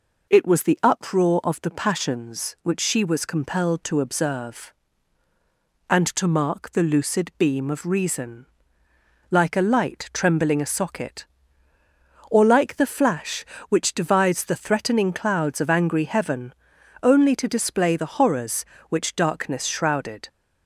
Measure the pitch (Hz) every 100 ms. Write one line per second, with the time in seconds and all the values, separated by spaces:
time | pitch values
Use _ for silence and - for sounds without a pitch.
0 | _ _ _ 202 - 175 - - 240 -
1 | - 190 175 175 - 156 170 - 214 165
2 | - 123 117 113 - - 170 165 - 226
3 | 190 156 - 160 139 190 175 165 - 151
4 | 131 - 151 131 117 - - _ _ _
5 | _ _ _ _ _ _ _ _ - 180
6 | 165 - 185 156 147 - - 185 165 147
7 | 143 - 170 _ 156 135 135 147 175 196
8 | 185 - 123 117 127 _ _ _ _ _
9 | _ _ _ 180 170 196 196 247 170 -
10 | - - 185 160 156 147 147 - 180 -
11 | 123 - - _ _ _ _ _ _ _
12 | _ _ - 214 220 247 262 - 277 -
13 | 269 151 - - - - - 202 - -
14 | 170 190 190 175 - - - 214 - 233
15 | 190 175 214 190 151 - 151 165 170 160
16 | 151 220 196 127 123 _ _ _ _ -
17 | 247 285 285 247 233 233 - - 175 165
18 | 156 - 262 135 117 - - - _ 160
19 | - - 160 - - 131 - - 160 147
20 | 123 107 - _ _ _